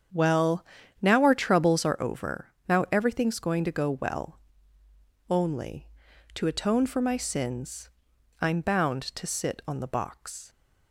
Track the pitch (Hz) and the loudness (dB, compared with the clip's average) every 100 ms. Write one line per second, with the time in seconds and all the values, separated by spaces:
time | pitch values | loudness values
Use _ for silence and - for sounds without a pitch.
0 | _ 170 160 160 165 170 - - - _ | _ 0 4 4 2 0 -6 -20 -20 _
1 | 196 240 285 262 - 180 165 165 156 - | 4 6 6 4 4 4 6 4 0 -2
2 | - - - - - _ - 180 - 208 | -4 -4 -6 -8 -10 _ 0 0 2 0
3 | 240 233 226 - 170 165 170 160 147 135 | 0 0 -2 0 -2 -2 -2 -2 -2 -2
4 | - - - - _ _ _ _ - - | -4 -6 -8 -16 _ _ _ _ -20 -20
5 | _ _ _ 180 170 139 - - - - | _ _ _ 0 0 -4 -8 -12 -16 -20
6 | _ - - - 160 160 202 233 262 262 | _ -20 -18 -4 -4 -2 0 2 0 0
7 | 247 247 - 143 123 123 131 - - _ | -2 -2 -4 -4 -4 -6 -8 -14 -18 _
8 | _ _ _ _ 165 165 165 196 151 131 | _ _ _ _ -2 0 0 2 2 -2
9 | - - - - 147 - - 139 127 120 | -8 -10 -8 -4 -4 -6 -8 -8 -4 -4
10 | 95 - - - - _ _ _ _ | -6 -10 -16 -16 -18 _ _ _ _